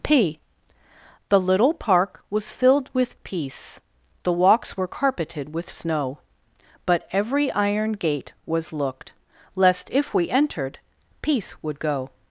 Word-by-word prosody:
P. 205 - +3 0.9
The 200 - +7
little 190 - +4
park 190 - +1
was 215 +1 -1
filled 260 +2 +4
with 255 -2 -1
peace, 155 -8 -6 0.4
The 180 - +2
walks 185 +7 +4
were 185 -1 -1
carpeted 165 - -2
with 165 +2 -5
snow, 150 -4 -3 0.7
But 175 -2 +2
every 260 +9 +1
iron 205 +1 +1
gate 155 -9 -3
was 165 0 -2
looked. 140 -4 -5 0.4
Lest 185 -1 +4
if 280 +2 0
we 345 -3 +2
entered, 250 - 0 0.4
peace 275 -10 -1
would 150 -2 -5
go. 140 -4 -2
185 Hz, 130 wpm, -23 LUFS, 160-245 Hz, 0.9 s, The